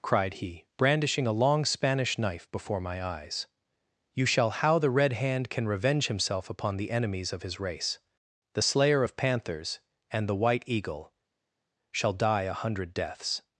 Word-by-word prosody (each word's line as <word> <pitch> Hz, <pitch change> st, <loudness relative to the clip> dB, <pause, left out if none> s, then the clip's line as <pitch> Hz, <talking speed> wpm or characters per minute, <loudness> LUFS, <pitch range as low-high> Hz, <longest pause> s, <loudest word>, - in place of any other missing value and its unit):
cried 95 Hz, 0 st, +1 dB
he, 85 Hz, -4 st, -10 dB
brandishing 140 Hz, 0 st, +3 dB
a -, -, +2 dB
long 140 Hz, +7 st, +3 dB
Spanish 135 Hz, -3 st, +2 dB
knife 100 Hz, -7 st, -4 dB
before 100 Hz, -3 st, -4 dB
my 90 Hz, 0 st, -6 dB
eyes; 85 Hz, -5 st, -5 dB, 0.7 s
"you 130 Hz, -, +1 dB
shall 115 Hz, -2 st, +4 dB
how 155 Hz, +8 st, +3 dB
the 150 Hz, -3 st, +3 dB
Red 140 Hz, +1 st, +4 dB
Hand 130 Hz, 0 st, -1 dB
can 120 Hz, -4 st, -2 dB
revenge 130 Hz, +8 st, +2 dB
himself 95 Hz, -3 st, -1 dB
upon 105 Hz, -3 st, -4 dB
the 105 Hz, +2 st, -5 dB
enemies 100 Hz, -6 st, -2 dB
of 95 Hz, -, -8 dB
his 90 Hz, -2 st, -7 dB
race. -, -, -3 dB, 0.5 s
The -, -, +1 dB
slayer 140 Hz, -1 st, +5 dB
of 120 Hz, -, -1 dB
Panthers, 115 Hz, -, -2 dB, 0.3 s
and 110 Hz, -2 st, -1 dB
the 100 Hz, -, +1 dB
White 120 Hz, +4 st, +2 dB
Eagle, 110 Hz, -5 st, -4 dB, 0.8 s
shall 105 Hz, -, +1 dB
die 105 Hz, 0 st, +2 dB
a 95 Hz, -1 st, -3 dB
hundred 95 Hz, -3 st, -5 dB
deaths. -, -, -3 dB
110 Hz, 170 wpm, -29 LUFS, 95-130 Hz, 0.8 s, slayer